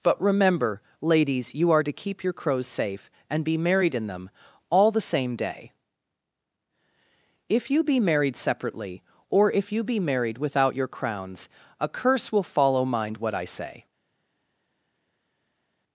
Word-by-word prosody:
But - - +3
remember, 185 - +2 0.2
ladies, 140 -6 +2
you 170 +3 +2
are 155 -1 +5
to 145 0 -4
keep 195 +2 -8
your 185 -1 -1
crows 135 -7 -2
safe, 100 -5 -5 0.2
and 155 +1 -2
be 160 0 0
married 175 -1 +2
in 110 -3 -3
them, 90 -1 -10 0.4
all 195 +6 +6
the 220 0 0
same 125 - -2
day. - - -6 1.8
If 235 +1 0
you 300 +4 +3
be 285 -4 +2
married 150 - +2
separately, 100 -6 -5 0.3
or 205 +1 +5
if 200 +1 -1
you 225 +2 -1
be 225 0 -2
married 125 - -1
without 135 -2 +1
your 130 0 -2
crowns, 95 -4 -7 0.3
a - - 0
curse 260 -2 0
will 205 -3 +2
follow 135 -5 +2
mind 110 -3 -3
what 110 -2 -3
I - - -3
say. - - -11
150 Hz, 150 wpm, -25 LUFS, 120-195 Hz, 1.8 s, all